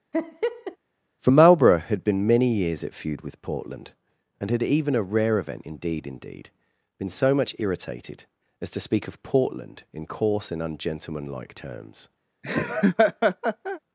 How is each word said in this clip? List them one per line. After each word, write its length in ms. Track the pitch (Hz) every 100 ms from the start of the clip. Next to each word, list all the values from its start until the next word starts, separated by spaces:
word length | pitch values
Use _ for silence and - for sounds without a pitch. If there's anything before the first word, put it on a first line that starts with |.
| _ 320 330 - 480 466 - - _ _ _ _
For 120 | -
Marlborough 500 | 139 165 170 120 85
had 240 | - 104
been 240 | 107 95 104
many 260 | 120 127
years 300 | 110 87 80
at 100 | 80
feud 280 | - 80 69
with 200 | 73 -
Portland, 520 | - 73 - 65 - _ _ _ _ _
and 120 | 104
had 100 | 117
even 320 | 113 151 143
a 80 | 127
rare 380 | 95 107 110 107
event 240 | 76 57 -
indeed 400 | 78 85 80 69
indeed 460 | 64 50 50 - _ _ _ _ _
been 100 | 98
so 240 | - 135
much 220 | 139 127 -
irritated 680 | 104 87 - 60 - - - _ _ _
as 80 | 92
to 80 | 104
speak 280 | - 107 -
of 140 | -
Portland 600 | - 135 127 64 53 - _
in 140 | 78 78
coarse 460 | - 107 104 -
and 100 | 82
ungentlemanlike 920 | 82 78 85 78 - 76 71 64 -
terms. 560 | - 71 57 55 52 - _ _ _ - - - - 190 180 214 - 220 - 233 - 381 359 _